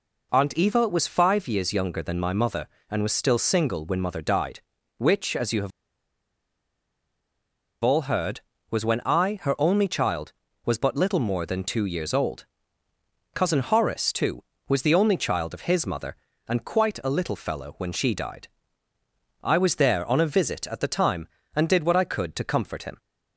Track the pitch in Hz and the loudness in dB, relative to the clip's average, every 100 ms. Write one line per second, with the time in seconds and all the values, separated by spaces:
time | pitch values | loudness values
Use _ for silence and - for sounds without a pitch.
0 | _ _ _ 127 143 - 202 240 233 170 | _ _ _ 2 2 2 2 2 2 0
1 | - - 180 208 160 101 90 101 92 85 | 0 2 2 2 0 -2 0 0 0 -4
2 | 80 87 90 98 117 85 73 _ _ 107 | -4 -2 0 2 0 -2 -8 _ _ -2
3 | 104 - - 120 - 180 147 85 80 92 | -2 0 0 0 2 0 0 -2 -2 -2
4 | 92 82 80 98 69 64 _ _ _ _ | -2 -4 0 0 0 -8 _ _ _ _
5 | 123 196 - - 123 110 98 _ _ _ | 0 0 -2 -4 -2 -2 -4 _ _ _
6 | _ _ _ _ _ _ _ _ _ _ | _ _ _ _ _ _ _ _ _ _
7 | _ _ _ _ _ _ _ _ 117 151 | _ _ _ _ _ _ _ _ 2 2
8 | 135 107 85 131 _ _ _ 113 110 113 | 0 -2 -2 -6 _ _ _ -2 0 0
9 | - 156 190 208 143 139 160 208 202 - | 2 2 0 -2 -2 0 2 2 0 0
10 | 117 82 76 _ _ _ - 117 135 135 | 0 -2 -6 _ _ _ -4 0 0 0
11 | 190 170 107 92 82 92 92 117 101 85 | 0 2 0 -2 -2 -4 -2 -2 -2 -2
12 | 78 135 123 60 - _ _ _ _ _ | -2 0 -2 -4 -18 _ _ _ _ _
13 | _ _ _ - 180 147 123 220 170 - | _ _ _ -2 2 2 2 2 2 -2
14 | - - 127 65 _ _ _ 135 156 170 | -4 -2 -2 -2 _ _ _ 0 2 4
15 | 214 185 - 90 82 85 - 180 104 71 | 4 2 0 -2 -2 -6 -2 -2 0 -4
16 | 67 - _ _ - 117 - 220 220 - | -6 -12 _ _ -4 -4 0 0 0 -2
17 | 131 147 180 - - 76 69 - 90 - | -4 -2 -4 -6 -6 -6 -10 -8 -6 -2
18 | 131 104 60 - - _ _ _ _ _ | -2 -2 -6 -10 -18 _ _ _ _ _
19 | _ _ _ _ - 165 185 - 135 92 | _ _ _ _ 2 4 2 4 2 2
20 | - 139 160 185 127 85 - - 143 - | 2 2 4 2 0 -4 -8 -4 -4 2
21 | 165 87 82 _ _ 151 160 180 156 175 | 0 0 -6 _ _ -2 2 2 4 2
22 | 185 - 85 - 113 135 101 80 - - | 0 -2 -4 -4 -2 -2 -2 -8 -10 -14
23 | _ _ _ | _ _ _